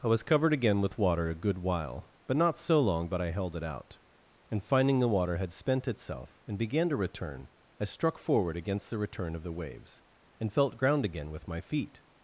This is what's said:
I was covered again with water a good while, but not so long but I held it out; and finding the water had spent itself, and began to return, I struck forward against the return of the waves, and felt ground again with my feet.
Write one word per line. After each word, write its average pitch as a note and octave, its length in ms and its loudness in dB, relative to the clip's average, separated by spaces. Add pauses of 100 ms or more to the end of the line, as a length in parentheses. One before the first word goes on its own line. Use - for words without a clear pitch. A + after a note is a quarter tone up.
I B2 40 0
was A2+ 160 4
covered D3+ 280 4
again A#2 300 4
with G2 160 0
water E2+ 320 2
a E2 60 -2
good F#2 240 0
while, E2+ 560 -2 (100)
but C3+ 120 0
not E3+ 200 2
so D#3 240 4
long E2+ 260 2
but F2 140 -2
I E2+ 80 0
held F2 260 -2
it D#2+ 80 -4
out; D#2 360 -8 (500)
and G#2+ 140 -2
finding C3+ 360 4
the B2 120 4
water F2+ 260 2
had F2 160 -2
spent C3 340 -2
itself, - 600 -8
and G#2 100 -4
began C3 320 0
to D3+ 60 0
return, D#2 540 -4 (280)
I G#2+ 60 -2
struck - 340 -2
forward F#2+ 380 2
against G2 320 -2
the A2+ 80 -6
return F#2+ 400 -4
of D#2+ 60 -8
the E2+ 100 -6
waves, C2 500 -10 (380)
and A2 140 -2
felt C#3 240 2
ground C#3+ 260 2
again D#2+ 260 -4
with D#2 180 -8
my E2+ 120 -4
feet. - 400 -6 (240)